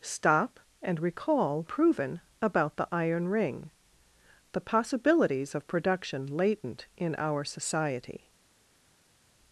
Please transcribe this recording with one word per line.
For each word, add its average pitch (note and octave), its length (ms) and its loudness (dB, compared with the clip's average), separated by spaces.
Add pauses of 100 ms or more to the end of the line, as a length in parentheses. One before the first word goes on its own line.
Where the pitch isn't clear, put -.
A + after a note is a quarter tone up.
Stop E3 560 2 (220)
and E3+ 180 -2
recall E3+ 680 0
proven F3 520 0 (200)
about F3 340 2
the - 160 -2
"iron E3+ 380 0
ring"; D#3 420 -2 (800)
the - 80 -4
possibilities A3 960 2
of D3 140 -6
production E3+ 580 -2
latent E3 600 -2 (100)
in E3 200 -2
our D3 280 -2
society. D3 840 -4 (1200)